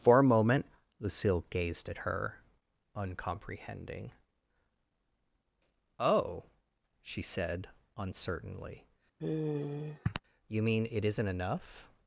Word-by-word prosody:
For 120 0 +11
a 135 - +10
moment 120 +1 +7 0.3
Lucille 90 -5 +2
gazed 85 -2 -2
at - - -7
her, - - -3 0.5
uncomprehending. 95 -3 -8 1.9
"Oh!" - - +3 0.6
she - - -7
said, 85 +2 0 0.3
uncertainly. 95 -1 -2 1.6
"You 110 0 -1
mean 110 0 +3
it 110 -2 -2
isn't 105 +1 +2
enough?" 90 -1 -4
105 Hz, 85 wpm, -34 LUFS, 90-115 Hz, 1.9 s, For